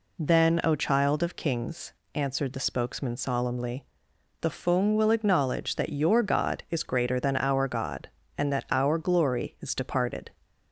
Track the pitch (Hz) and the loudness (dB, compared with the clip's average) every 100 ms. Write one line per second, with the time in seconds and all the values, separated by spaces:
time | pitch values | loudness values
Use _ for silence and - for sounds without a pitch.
0 | _ - 151 165 165 170 165 151 - 139 | _ -6 2 6 6 4 2 0 2 2
1 | 143 147 175 - 147 120 117 - - _ | 2 2 0 -2 -2 -2 -4 -8 -12 _
2 | _ 151 139 - 135 131 - 127 120 - | _ -2 -2 -2 -4 -4 -4 -2 -2 -4
3 | 131 120 - 123 123 123 120 127 _ _ | -4 -4 -2 0 0 -2 -4 -6 _ _
4 | _ _ _ _ 226 - - 180 208 214 | _ _ _ _ -4 -2 0 2 2 2
5 | 220 226 208 170 131 120 - - - 143 | 2 2 4 2 2 -2 -4 -4 -4 0
6 | 156 226 208 107 78 - - 160 - 123 | 2 2 2 0 0 -4 -4 -6 -2 -2
7 | 123 127 139 135 135 135 135 120 82 67 | 0 0 0 0 0 0 0 -2 -4 -6
8 | - _ _ - 147 139 - 127 139 160 | -12 _ _ -4 -2 -2 0 0 2 0
9 | 170 180 143 123 107 _ 143 - 127 135 | 2 2 2 0 -4 _ -8 -6 -2 -2
10 | 123 - - _ _ _ _ | -2 -4 -10 _ _ _ _